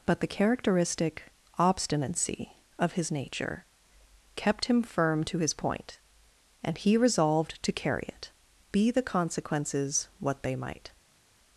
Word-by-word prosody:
But 175 -2 +2
the 165 - -1
characteristic 185 -7 +1 0.3
obstinacy 155 -6 +1 0.2
of 175 -1 +1
his 170 -3 -2
nature 140 -5 -5 0.7
kept 210 0 +1
him 245 -2 +4
firm 160 -8 +1
to 170 - -3
his 155 -4 +2
point, - - -6 0.6
and 165 -1 -3
he 210 +5 +4
resolved 160 -10 +3
to - - +1
carry - - -2
it, - - -13 0.4
be 210 +3 +4
the 255 +1 +2
consequences 150 - -1
what 140 -1 -3
they 130 - -2
might. 130 - -9
170 Hz, 130 wpm, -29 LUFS, 155-205 Hz, 0.7 s, him